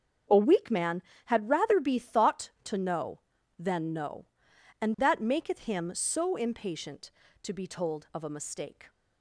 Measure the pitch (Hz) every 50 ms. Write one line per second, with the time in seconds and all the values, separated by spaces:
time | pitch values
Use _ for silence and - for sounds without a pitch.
0 | _ _ _ _ _ - - 202 208 247 359 - - - 226 180 170 170 170 180
1 | _ _ - - _ - 240 226 214 214 285 320 427 440 427 370 262 285 254 233
2 | - - - 233 214 285 - - - - _ _ _ - 220 196 185 185 175 160
3 | 131 107 - - _ _ _ _ _ _ _ - 170 190 180 170 160 160 160 160
4 | 151 - - - - _ _ _ _ _ _ _ - - - _ 220 220 220 -
5 | 262 285 330 - 220 220 269 330 - - 349 - - - 208 180 170 175 202 -
6 | - - - 311 339 370 370 - 233 240 233 - - 196 160 - - 160 143 -
7 | - - _ _ _ _ _ _ - - 190 190 185 175 - - 185 160 156 151
8 | 151 _ - 165 160 151 147 147 - - - - 147 - - _ - - _ _
9 | _ _ _ _